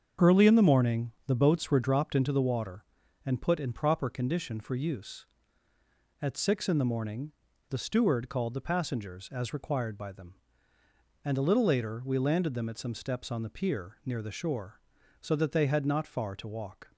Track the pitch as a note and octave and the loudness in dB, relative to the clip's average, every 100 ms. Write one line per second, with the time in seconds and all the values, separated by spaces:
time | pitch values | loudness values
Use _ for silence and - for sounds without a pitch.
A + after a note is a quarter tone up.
0 | _ - F3 F#3 G#3 A3+ F#3+ C3 A#2+ A#2 | _ 4 6 8 8 8 8 6 4 0
1 | A#2 _ - B2 C#3+ E3 - C#3 B2 C3+ | -4 _ -4 4 4 4 2 2 2 0
2 | D3+ C#3 C3 C#3 B2+ A#2+ G#2 F#2+ _ _ | 2 0 2 0 0 -2 -6 -12 _ _
3 | _ _ C3+ B2+ - E3+ C3+ - D3 D#3+ | _ _ -4 -2 0 -2 -2 -2 -2 0
4 | C3 - B2+ E3+ - A2 - C3 D#3+ A#2+ | -2 -4 -2 -2 -4 -10 -6 -4 -4 -6
5 | - - - _ _ _ _ _ _ _ | -10 -18 -20 _ _ _ _ _ _ _
6 | _ _ C#3+ - - G3+ - D#3 B2 A#2 | _ _ -6 -2 -2 0 2 2 2 0
7 | A2 G#2+ D3+ _ _ _ _ C3 - A3 | -4 -6 -10 _ _ _ _ -8 -2 2
8 | A3 B2 B2 C3 A#2 B2+ - F3+ D#3+ B2 | 2 0 -2 -4 -4 -6 -4 -4 -2 -6
9 | G2 F2+ - B2+ B2 C#3+ - C#3 A2+ G#2 | -6 -12 -10 -6 -6 -6 -4 -4 -4 -6
10 | G2+ F#2+ F2+ - _ _ _ _ _ _ | -10 -12 -18 -20 _ _ _ _ _ _
11 | _ _ C#3+ C3+ C#3+ A3+ A3 C3 A2 A2+ | _ _ -2 0 2 2 4 2 -2 -8
12 | B2+ C3 C3+ E3+ E3+ B2 A2+ A2+ A#2+ A2+ | -2 0 2 0 0 -4 -6 -6 -8 -8
13 | - B2 - A#2 A2+ - G3 A#2 F2+ - | -6 -6 -6 -6 -6 -4 -4 -4 -8 -10
14 | C3 A#2+ G#2+ - E3+ B2+ F#2+ - _ _ | -6 -6 -6 -6 -4 -4 -6 -16 _ _
15 | _ _ - D3+ D3+ E3 C#3+ D3+ C#3 D3 | _ _ -4 0 2 2 2 2 0 -2
16 | D3+ - G#2 F#2+ A2 A2 G2+ - - | -2 -6 -6 -8 -10 -10 -10 -14 -20